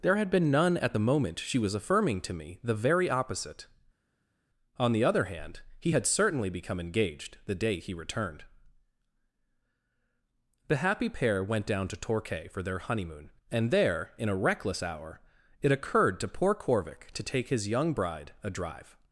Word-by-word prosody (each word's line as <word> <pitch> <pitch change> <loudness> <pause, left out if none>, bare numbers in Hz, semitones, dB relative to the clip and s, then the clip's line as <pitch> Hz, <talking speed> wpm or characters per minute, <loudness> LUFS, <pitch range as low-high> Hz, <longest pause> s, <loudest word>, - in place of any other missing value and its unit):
There 185 +2 +4
had 210 -3 0
been 180 -5 +5
none 170 +5 +5
at 125 -3 -1
the 110 - +1
moment 130 +5 +2
she 135 - -1
was 105 -4 0
affirming 175 - +2
to 95 -1 -6
me 85 +2 -12
the 115 -1 +1
very 170 +11 +3
opposite. 125 -7 -3 1.1
On 120 -1 +3
the 110 - +3
other - - +4
hand - - -12 0.2
he - - 0
had - - +3
certainly 95 - +3
become 90 +1 -6
engaged 85 -3 -2
the 100 - -2
day 105 -1 -1
he 95 - -9
returned. 85 0 -6 2.2
The 155 - +3
happy 205 - +1
pair 110 - +1
went 110 +1 -2
down 95 -4 -1
to - - -7
Torquay 110 -2 -4
for 95 - -8
their 95 -1 -4
honeymoon, 85 -11 -6 0.2
and 115 0 +1
there, 200 0 +3
in 115 - -3
a 100 - +1
reckless 95 - 0
hour, - - -8 0.4
it 145 - +4
occurred 140 - +3
to - - -3
poor - - +2
Corvick - - -2
to - - -6
take 125 -2 -2
his 115 -7 0
young 150 +9 +1
bride 80 - -4
a - - -5
drive. - - -9
110 Hz, 175 wpm, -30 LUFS, 95-140 Hz, 2.2 s, been